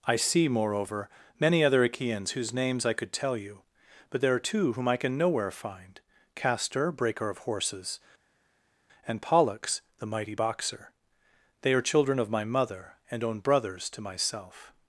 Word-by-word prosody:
I 115 - +3
see, 165 +8 +4
moreover, 105 -4 -2 0.3
many 160 +1 +5
other 135 -3 +6
Achaeans 120 -5 -1
whose 120 -3 -4
names 130 -1 0
I 115 - +3
could - - -6
tell 135 -3 -1
you, 100 -1 -13 0.5
but - - -3
there 130 -2 +4
are 125 - +2
two 205 - 0
whom 125 0 -3
I 125 0 +3
can 130 +1 -2
nowhere 160 - +2
find, 95 0 -12 0.4
Castor, 145 +6 0
breaker 115 -7 -2
of 100 - -8
horses, 95 -2 -3 1.1
and - - -4
Pollux - - +3 0.2
the 110 - -8
mighty 105 -1 -5
boxer; 110 +1 -3 0.7
they 130 - +4
are 130 - +4
children 135 0 +3
of 110 -3 -1
my 110 -1 -1
mother, 110 -5 -2 0.2
and 120 -1 -5
own 115 -2 -3
brothers 100 -8 +1
to 110 - -12
myself. 95 -4 -4
115 Hz, 165 wpm, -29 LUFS, 105-130 Hz, 1.1 s, other